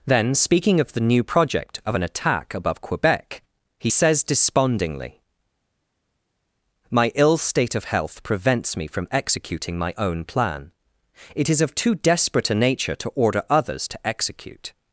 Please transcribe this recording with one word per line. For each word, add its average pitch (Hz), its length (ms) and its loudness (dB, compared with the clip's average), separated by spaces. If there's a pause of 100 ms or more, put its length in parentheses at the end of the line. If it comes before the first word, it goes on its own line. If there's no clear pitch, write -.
Then, 123 280 2
speaking 175 460 2
of 143 140 -2
the 113 140 0
new 120 160 6
project - 640 0
of 110 80 -2
an 92 100 0
attack - 500 -4
above 90 280 -4
Quebec, - 640 -2 (340)
he 117 140 -2
says 151 340 2
despondingly: 90 960 -2 (1700)
"My 117 240 2
ill 151 240 4
state - 340 0
of 107 120 -4
health 80 360 -4
prevents 113 560 0
me 85 80 -4
from 87 240 -6
executing - 680 -4
my 87 220 -4
own 87 260 -2
plan; 80 480 -4 (640)
it 147 140 0
is 151 120 2
of 151 120 0
too 233 220 0
desperate 165 560 0
a 110 40 2
nature 120 420 0
to - 180 -8
order 113 340 2
others 139 380 0
to - 180 -12
execute." - 680 -8 (200)